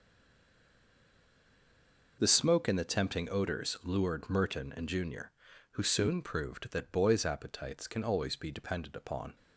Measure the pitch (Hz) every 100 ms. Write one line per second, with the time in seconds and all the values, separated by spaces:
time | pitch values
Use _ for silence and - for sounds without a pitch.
0 | _ _ _ _ _ _ _ _ _ _
1 | _ _ _ _ _ _ _ _ _ _
2 | _ - 107 - 160 170 139 95 85 -
3 | 95 90 85 98 98 - - - 90 95
4 | 92 78 - 95 95 - 69 - - 92
5 | 85 - - _ - - _ - 101 -
6 | 104 175 151 85 69 - - 85 69 90
7 | 101 110 82 71 - - 67 - - 113
8 | 110 95 69 - 80 71 - 90 78 -
9 | - 71 71 - _